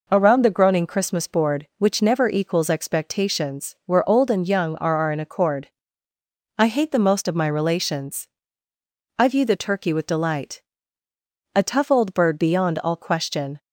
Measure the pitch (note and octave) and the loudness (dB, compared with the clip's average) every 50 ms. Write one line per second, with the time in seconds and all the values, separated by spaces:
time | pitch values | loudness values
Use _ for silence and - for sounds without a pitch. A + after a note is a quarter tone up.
0 | _ _ G3 G3+ G3 G3+ A#3+ C4 A#3 A3+ F3+ - F#3+ F#3+ F#3+ F3+ E3+ - - G3 | _ _ 0 4 6 6 6 6 4 2 4 4 4 4 4 2 -2 -2 -4 -4
1 | F#3 - - E3+ - - - E3+ D#3 D3 D3 C#3+ D3+ _ _ _ G3+ G#3 - - | -4 -2 -4 -4 -6 -2 -2 0 0 0 -2 -4 -6 _ _ _ 0 0 2 2
2 | G#3 G#3 B3 C4+ B3+ A3 - G3 F#3+ _ - E3+ D#3 - E3 D#3 - - - D#3+ | 2 2 2 2 0 0 0 -2 -4 _ -2 -2 0 0 -2 -4 -4 -4 -4 -4
3 | D#3 _ - - G3 G3+ - - D#3 C#3 C3+ C#3 - - - _ _ - F3+ F3+ | -4 _ -4 -4 -2 -2 -2 -4 -4 -6 -6 -10 -12 -14 -16 _ _ 0 0 0
4 | - - G#3 B3 C4+ B3+ A3+ F#3 F3 F3+ G3 F#3+ E3+ D#3+ D#3 - - E3 D#3+ D#3 | 2 2 2 2 2 2 0 -2 0 0 0 0 0 -2 -4 -4 -2 -2 0 0
5 | D#3+ D#3 D3+ D3+ D#3 _ - - F3+ D#3+ C#3+ C#3 C3+ _ _ _ _ _ _ _ | 0 -2 -2 -4 -6 _ -4 -2 -2 0 -2 -4 -8 _ _ _ _ _ _ _
6 | _ _ _ _ _ _ _ _ _ _ _ - A3 A3+ A3 C#4 D#4 D#4 - A#3+ | _ _ _ _ _ _ _ _ _ _ _ 0 0 0 2 -2 -2 0 0 2
7 | G3+ F#3+ G3 G3 - - E3 E3+ D#3 D3+ D3 D3+ D3+ E3 E3+ F3+ - - D#3 C#3 | 2 2 2 0 -2 -4 -2 -2 -2 -2 -2 -2 0 0 -2 -2 -4 -4 -6 -6
8 | C#3 C#3 - - - _ _ _ _ _ _ _ _ _ _ _ _ _ _ _ | -8 -10 -10 -12 -14 _ _ _ _ _ _ _ _ _ _ _ _ _ _ _
9 | _ _ _ - A#3 C4 C4+ C4+ C#4 A3 G3+ - - - G3+ G3 - F3+ D#3 D#3+ | _ _ _ 0 0 2 2 0 2 2 0 -2 0 -4 -4 -2 -2 -2 -2 -2
10 | D3+ - E3 D#3+ E3 E3 D#3 C#3+ - _ - - _ _ _ _ _ _ _ _ | -2 -2 -2 -2 0 -2 -2 -4 -6 _ -14 -20 _ _ _ _ _ _ _ _
11 | _ _ _ _ _ _ _ _ _ _ _ G3+ G3 - - C4+ C#4+ - C#4 B3+ | _ _ _ _ _ _ _ _ _ _ _ -2 -2 0 -2 -2 2 2 2 2
12 | A3 F#3+ - - F3 E3 D#3+ D#3 E3+ D#3+ E3+ F#3 F#3 F3+ F3 - - E3 E3+ - | 2 0 0 2 2 2 2 2 0 2 2 2 0 0 -2 -2 -2 -4 -4 -4
13 | - - F3 D#3+ - - - D#3+ C#3+ C#3 D3 D3+ _ _ | -2 -4 -2 -2 -2 -4 -4 -6 -6 -6 -8 -12 _ _